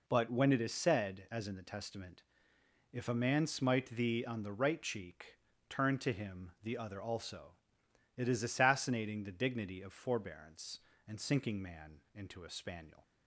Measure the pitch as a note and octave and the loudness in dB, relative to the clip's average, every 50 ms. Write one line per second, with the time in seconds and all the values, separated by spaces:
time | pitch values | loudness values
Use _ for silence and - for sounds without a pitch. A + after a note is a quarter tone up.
0 | _ _ - A#2+ A#2 - A#2+ A#2+ C3+ C#3 C3+ A#2 A#2 A2 - - - F3 D#3 B2 | _ _ 4 4 4 4 4 6 8 8 8 6 4 0 0 2 4 6 6 6
1 | G#2 G2 F#2+ G2 G2 - A#2 A#2 G2+ G#2 G2 F#2+ F2+ - - G#2 F#2+ - - G2+ | 4 0 -4 -8 -10 -6 -6 -4 -4 -4 -6 -6 -8 -8 -8 -8 -8 -8 -10 -10
2 | F#2 E2+ E2 - _ _ _ _ _ _ _ _ _ _ _ _ _ _ - A#2+ | -10 -10 -14 -18 _ _ _ _ _ _ _ _ _ _ _ _ _ _ -10 -6
3 | - - A#2+ A#2 B2 B2+ C#3 D3+ D#3+ D3+ - - C#3 B2+ B2+ C3 B2+ - A#2 A2+ | -2 0 0 2 2 4 4 4 2 2 0 2 4 4 4 4 2 -2 -2 0
4 | A#2+ A#2 A#2 A#2 B2 A#2+ A#2 A2+ G2+ G#2 G#2 G2+ C3 D3 E3 - - - - G#2+ | 2 2 2 0 -2 -2 -4 -4 -4 -6 -2 0 2 2 2 0 -4 -6 -6 -6
5 | F2+ F2+ F2+ _ - - - _ _ _ _ _ _ _ - - C3+ C3+ C3+ B2+ | -10 -12 -14 _ -20 -20 -20 _ _ _ _ _ _ _ -2 2 2 2 2 2
6 | - C3 A2+ G2 G#2 G2 F#2 F2+ F#2 F2 E2 _ G#2 A2 B2 A#2 A2+ G#2 G2 G2 | 0 -2 -2 -2 -6 -8 -8 -10 -12 -14 -14 _ -6 -4 -4 -4 -4 -6 -8 -6
7 | G2 A#2 A#2 A2 - - G#2+ E2+ C#2+ D2+ - _ _ _ _ _ _ _ _ _ | -4 -2 -4 -4 -4 -8 -10 -12 -14 -16 -20 _ _ _ _ _ _ _ _ _
8 | _ _ _ - B2 A#2+ B2+ G#2+ A2+ A#2 - - B2+ C3 C#3 C3+ - - B2 A2+ | _ _ _ -2 2 2 2 2 0 -4 4 6 6 6 6 4 2 0 0 0
9 | A2 G#2 G#2+ G#2+ G2+ G2+ F#2 F2 B2 C3+ B2+ A#2 G#2 F#2 F#2+ F#2 F#2+ G2 - - | 0 -2 -4 -4 -6 -6 -2 0 0 0 0 -2 -4 -4 -6 -10 -10 -12 -14 -8
10 | - C3 B2 A#2 G2+ F#2+ D2+ D#2 D#2 D#2+ D#2 - - - - - _ _ _ _ | -2 0 0 0 0 -6 -12 -12 -16 -18 -16 -14 -12 -12 -12 -14 _ _ _ _
11 | _ - A2 A2+ - - C#3+ C3+ - A#2+ G#2 G2 F#2+ F2+ E2+ D#2+ D#2 D#2 D#2 C#2+ | _ -12 -10 -8 0 2 2 2 2 0 -4 -2 -4 -8 -10 -12 -14 -16 -18 -20
12 | _ _ _ G#2 G2 F2 - F#2 E2+ D#2 - - - G#2 F2+ E2+ E2 D#2 D#2+ - | _ _ _ -12 -12 -10 -10 -12 -12 -10 -12 -8 -8 -8 -8 -8 -12 -14 -20 -20
13 | _ _ _ _ _ | _ _ _ _ _